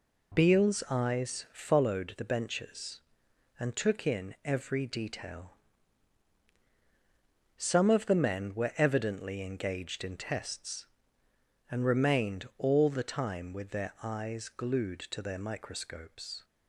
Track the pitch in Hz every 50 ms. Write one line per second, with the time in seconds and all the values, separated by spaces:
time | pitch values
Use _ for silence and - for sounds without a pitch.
0 | _ _ _ _ _ _ - 156 165 175 185 190 202 208 196 - - - 131 127
1 | 123 120 123 123 127 - - - - - _ - - - 156 147 135 113 98 95
2 | 92 87 - - 110 - 127 117 117 - - - - - - - - - - -
3 | _ _ _ _ _ _ _ _ _ _ _ - 120 123 120 - - 214 214 -
4 | - 156 120 95 92 95 - _ _ 147 139 127 - - 139 135 135 117 - 117
5 | 110 104 - - - 92 85 85 90 87 _ _ _ _ _ _ _ _ _ _
6 | _ _ _ _ _ _ _ _ _ _ _ _ _ _ _ _ _ _ _ _
7 | _ _ _ _ _ _ _ _ _ _ _ _ - - - 175 185 208 226 208
8 | - - 196 180 147 110 92 95 98 101 98 107 117 117 - - 151 143 131 135
9 | 113 107 101 92 95 98 95 98 95 95 95 92 - 98 95 92 90 87 - -
10 | - 92 92 - - - 147 117 - - - - _ - - - - _ _ _
11 | _ _ _ _ _ _ _ _ _ _ _ _ _ _ 123 123 123 127 123 127
12 | 135 143 143 131 113 101 98 90 - - _ - - 135 139 147 151 147 143 131
13 | 117 - - - 131 110 92 87 87 87 90 98 101 101 - 104 98 - - -
14 | - 110 110 107 110 110 113 113 110 - _ - 120 123 131 131 110 95 90 85
15 | - - - - 98 101 95 92 101 107 110 - - - 101 - - - - 82
16 | 82 80 _ - - - - - _ _ _ _ _